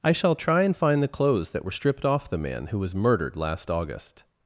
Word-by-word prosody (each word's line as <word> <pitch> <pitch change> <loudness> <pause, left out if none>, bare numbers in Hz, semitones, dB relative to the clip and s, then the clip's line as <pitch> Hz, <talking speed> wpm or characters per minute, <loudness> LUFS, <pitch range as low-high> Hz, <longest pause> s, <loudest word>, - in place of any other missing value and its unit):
I 160 - +5
shall 170 0 +3
try 165 +4 +3
and 195 -2 +2
find 145 -4 +3
the - - +2
clothes 135 - 0
that - - -6
were 95 - -7
stripped 140 +8 -1
off 140 +1 +1
the 90 - -3
man 70 -3 -6
who 105 - -4
was 95 -1 -4
murdered 115 +2 +1
last 80 +2 -5
August!'" 85 -3 -6
120 Hz, 245 wpm, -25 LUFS, -, -, I